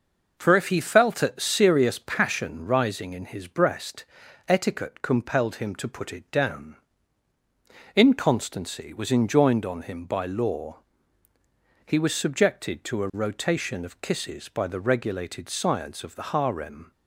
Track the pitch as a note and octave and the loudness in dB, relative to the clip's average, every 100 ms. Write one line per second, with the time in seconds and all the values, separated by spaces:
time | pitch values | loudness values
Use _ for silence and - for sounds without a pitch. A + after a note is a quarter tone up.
0 | _ _ _ _ E3+ F#3+ - F3+ - G#3+ | _ _ _ _ 4 4 4 -2 4 6
1 | A#3+ - C#3 - - - G3 D3+ B2 - | 6 2 -2 -2 -4 4 6 6 4 2
2 | - - - - - D#2+ E2+ B2+ A#2 G2 | -8 -2 -2 -2 -6 -8 0 2 2 -4
3 | F#2+ F2+ F#2 G#2 F2+ - F3 - - - | -10 -10 -10 -12 -10 0 0 0 -12 -16
4 | - - - - - F#3 - - - - | -20 -20 -20 -18 0 2 2 -4 -10 -8
5 | - B2 - C3+ A2+ - G#2+ F#2 - - | 0 0 2 0 0 -4 -8 -6 -10 -10
6 | - F2+ _ C#3+ B2+ D2+ D2+ - _ _ | -12 -12 _ 0 0 -4 -16 -20 _ _
7 | _ _ _ _ _ _ _ - - - | _ _ _ _ _ _ _ -20 0 6
8 | C4 - - A2+ - G2+ F2 - D#2 E2+ | 6 6 2 2 -2 -8 -10 -12 -12 -10
9 | G#2+ B2 A2 D3 C#3+ A2+ F#2+ F2 E2 E2+ | 0 2 4 6 6 4 -2 -8 -10 -10
10 | F2 G2 F#2 G2+ A#2 D2+ D#2 - _ _ | -4 -4 -4 -2 -2 -2 -8 -16 _ _
11 | _ _ _ _ _ _ _ _ - D#3 | _ _ _ _ _ _ _ _ -2 0
12 | D#3+ - E3 C#3+ G3 - - E2+ - A2+ | 0 0 -4 2 2 2 -10 -8 -6 -4
13 | G2 G2 G#2+ G#2 - E3+ - F#2 E2+ - | -4 -4 -6 -2 -2 -2 -4 -8 -10 -12
14 | - F#3+ - - - - F#2+ F#2 G#2 B2+ | -6 -6 -6 -12 -10 -6 -4 -2 0 0
15 | A2+ F#2 F2 - E2+ - F#3 A2 D2 - | 0 -6 -8 -10 -10 -4 -2 -2 -4 -12
16 | E2 - - D#3 C#3 F2 D2+ D2 - _ | -14 -12 -4 0 0 -2 -8 -12 -20 _